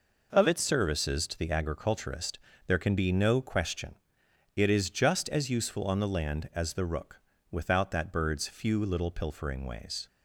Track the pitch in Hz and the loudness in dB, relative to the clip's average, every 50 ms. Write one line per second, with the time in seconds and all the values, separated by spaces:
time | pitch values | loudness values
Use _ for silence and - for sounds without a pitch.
0 | _ _ _ _ _ _ - - 104 147 170 - - - - 135 101 78 73 - | _ _ _ _ _ _ 4 4 4 4 2 0 0 0 2 2 2 2 0 0
1 | - 71 69 73 80 - - - 82 82 80 80 80 78 73 - - 107 110 - | 0 -2 0 -2 -2 -4 -4 -6 -2 0 0 0 0 -2 -6 -2 -2 -2 -2 -2
2 | - - - - - - - - - - - - - - - - - 104 101 92 | -4 -8 -8 -6 -8 -8 -10 -12 -20 -20 -20 -18 0 0 0 2 4 2 2 2
3 | 95 90 90 95 101 110 117 131 131 - - 98 82 - - - - - 76 _ | 2 2 4 4 4 4 4 2 0 0 -2 -2 0 0 -6 -8 -10 -14 -14 _
4 | _ _ _ _ _ _ _ _ _ _ _ 98 104 101 104 104 98 - - - | _ _ _ _ _ _ _ _ _ _ _ 2 4 4 4 4 2 0 0 2
5 | 131 143 185 - - - - 151 143 127 123 117 113 - - 104 - 98 95 101 | 4 4 4 2 -4 -2 -2 -2 -2 0 -2 -2 -2 -2 -4 -4 -2 0 0 2
6 | 104 101 98 85 78 73 76 78 80 - - 85 85 80 - - 92 85 82 71 | 0 0 0 0 0 0 -2 -4 -4 -4 -4 -4 -4 -2 -2 -4 -2 -2 -2 -4
7 | - _ - - _ _ _ _ _ _ - 85 78 - 92 92 98 - - 82 | -6 _ -20 -20 _ _ _ _ _ _ -6 -6 0 2 2 2 2 0 -2 -4
8 | 80 92 - 85 80 78 78 73 - - - - - 110 110 107 107 98 92 82 | -4 -2 -2 0 0 0 0 -2 -4 -8 -8 -4 -2 0 0 2 0 0 0 0
9 | 87 87 - - 82 78 73 - - 73 67 67 67 64 58 57 - - - - | 0 -2 -2 -2 -4 -4 -4 -4 -6 -4 -4 -4 -6 -8 -8 -10 -10 -10 -10 -10
10 | - _ _ _ | -10 _ _ _